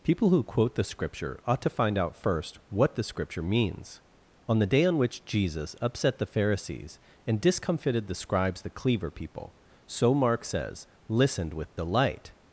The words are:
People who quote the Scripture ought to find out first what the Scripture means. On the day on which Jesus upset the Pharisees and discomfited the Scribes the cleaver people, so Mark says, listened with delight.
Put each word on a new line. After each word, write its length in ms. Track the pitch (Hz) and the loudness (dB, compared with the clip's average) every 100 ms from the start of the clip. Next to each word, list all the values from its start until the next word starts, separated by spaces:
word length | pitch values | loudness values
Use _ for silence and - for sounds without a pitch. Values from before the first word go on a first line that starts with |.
People 260 | - 165 202 | 0 2 4
who 140 | 175 | 4
quote 300 | 113 - 113 | 2 2 2
the 100 | - | 2
Scripture 560 | 101 - 82 - 71 64 | -4 -4 -8 -4 -8 -6
ought 160 | - 131 | -2 0
to 80 | 165 | 0
find 260 | - 110 | 0 0
out 200 | 98 85 | 2 -2
first 420 | - 107 82 - - - | -2 0 0 -4 -14 -6
what 260 | 101 147 | 0 0
the 80 | - | 0
Scripture 400 | 110 - 76 - | -6 -6 -6 -4
means. 580 | 82 113 104 - - - _ - _ _ - | 0 0 0 -4 -14 -18 _ -20 _ _ 0
On 100 | 113 | 2
the 80 | |
day 180 | 98 135 | 4 4
on 140 | 180 165 | 4 2
which 280 | 120 - | 0 -2
Jesus 500 | - 110 92 78 76 - | -2 0 0 -2 -8 -6
upset 380 | 120 - 143 - | -6 0 0 0
the 80 | |
Pharisees 760 | - 110 104 98 - 64 - - - - - | -2 0 2 0 -2 -10 -10 -16 -20 -12 -2
and 120 | 110 | 2
discomfited 680 | 170 180 - 170 143 117 101 | 2 2 -2 -2 0 -2 -2
the 80 | |
Scribes 480 | 90 - 95 95 90 | -8 0 2 2 -2
the 80 | - | -10
cleaver 400 | - 131 113 82 | -4 0 0 -2
people, 460 | - 80 - - - - - | -8 -12 -10 -14 -18 -20 -20
so 300 | - - 120 | -12 2 4
Mark 280 | 143 123 117 | 4 2 0
says, 440 | - 92 57 - - - - | -2 -4 -4 -10 -16 -20 -2
listened 460 | 110 135 - 82 | 2 2 2 -4
with 240 | 78 78 | -4 -8
delight. 600 | - 82 107 131 - - - _ | -6 -2 0 0 -2 -16 -20 _